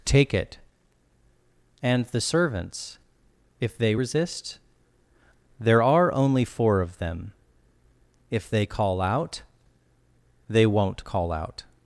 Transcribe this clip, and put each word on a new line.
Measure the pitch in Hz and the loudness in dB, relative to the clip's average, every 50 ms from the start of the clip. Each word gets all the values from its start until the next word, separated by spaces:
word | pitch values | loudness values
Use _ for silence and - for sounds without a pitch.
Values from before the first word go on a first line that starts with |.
| _ | _
"Take | - - 139 143 - - | 4 4 4 4 4 0
it." | 95 - - - - - _ _ _ _ _ _ _ _ _ _ _ _ _ _ _ _ _ _ _ _ _ _ _ | -4 -4 -6 -12 -20 -20 _ _ _ _ _ _ _ _ _ _ _ _ _ _ _ _ _ _ _ _ _ _ _
"And | - 123 123 123 117 | -2 -2 0 0 -2
the | - - 120 | -4 -4 -4
servants? | - - - 165 175 156 117 90 85 95 - - - - - _ _ _ _ _ _ _ _ _ _ _ _ _ | -4 0 0 0 0 0 -2 -6 -8 -8 -12 -14 -16 -16 -18 _ _ _ _ _ _ _ _ _ _ _ _ _
If | 127 113 - | -8 -8 -4
they | - 117 110 107 | -2 0 0 2
resist?" | 117 131 120 - 151 170 175 - - - - - - _ _ _ _ _ _ _ _ _ _ _ _ _ _ _ _ _ _ _ - | 0 -2 -2 -2 -2 -2 -2 -6 -12 -14 -14 -18 -18 _ _ _ _ _ _ _ _ _ _ _ _ _ _ _ _ _ _ _ -2
"There | 113 113 113 117 113 | 2 4 4 6 6
are | 131 151 170 180 165 - | 4 4 4 4 2 2
only | 135 135 135 135 131 120 | 2 2 2 2 2 0
four | - - - 117 110 104 95 | -2 -2 0 2 2 2 2
of | 90 85 87 _ | 0 -2 -6 _
them." | 87 82 85 85 90 101 - _ _ _ _ _ _ _ _ _ _ _ _ _ _ _ _ _ _ _ | -8 -6 -6 -8 -12 -16 -18 _ _ _ _ _ _ _ _ _ _ _ _ _ _ _ _ _ _ _
"If | 117 107 - - | -6 -6 -4 -2
they | - 107 104 | 0 0 0
call | - - - 107 98 92 92 | 0 -2 -2 0 0 0 0
out?" | 92 92 110 143 165 160 - - - _ _ _ _ _ _ _ _ _ _ _ _ _ _ _ _ _ _ _ _ - | 0 -2 -2 -2 -4 -6 -10 -16 -18 _ _ _ _ _ _ _ _ _ _ _ _ _ _ _ _ _ _ _ _ 0
"They | 107 113 110 | 2 4 4
won't | 110 101 107 101 95 90 - - | 4 4 2 0 0 -4 -8 -12
call | - - 95 87 85 | -6 -4 -4 -2 -2
out." | 82 78 80 - - - - _ _ _ _ | -4 -6 -8 -10 -12 -20 -20 _ _ _ _